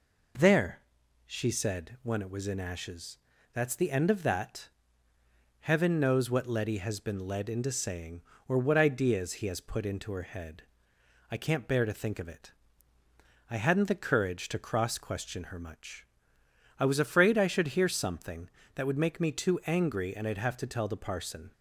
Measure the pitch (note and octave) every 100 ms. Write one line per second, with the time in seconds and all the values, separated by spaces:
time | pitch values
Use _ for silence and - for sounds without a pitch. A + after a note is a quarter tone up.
0 | _ _ _ - F3+ F#3 F#2 - _ _
1 | _ _ _ - B2 - A2+ F2+ E2 B2
2 | A#2 A2 F#2+ G2 G2 F#2+ F2+ F2+ - E2+
3 | - - _ _ _ A#2+ B2 - F3+ C3+
4 | F3 G#3 C#3+ F#2 A2 - - _ _ _
5 | _ _ _ _ _ _ - D#3 F3 E3
6 | C3+ C3 A#2+ B2 B2 A2+ G#2+ G#2 F#2 G#2
7 | G#2+ G2 F#2 G2 G#2 A2+ C3 B2+ - F2
8 | E2 E2+ _ - - C3 B2+ D3+ D#3 B2+
9 | C3 G2+ F2+ - G2+ F2 - A2 G2+ G2
10 | - F#2+ F2 F#2+ E2 D#2+ - _ _ _
11 | _ _ _ A2+ - D3+ A2 B2+ A2 G2+
12 | A2 G2+ E2+ - - _ _ _ _ _
13 | _ _ _ _ _ A#2 B2 F#3 G3+ F#3+
14 | - B2 F#2+ F2+ - G#2+ - A2+ A#2 -
15 | - F#2 - F#2 E2+ F2 E2+ D2+ - -
16 | _ _ _ _ _ _ _ - C3+ C#3
17 | D3 F3 F#3 A3 F#3+ - D#3 F3+ F#3 -
18 | G2 E2+ - E2 F2+ _ - - C3+ C#3
19 | D#3+ - E3 - - F3+ - F3 E3+ G2
20 | F2+ G#2 A2 G2 B2 A#2+ B2 A#2+ G#2 G#2+
21 | - F2+ - E2+ E2 _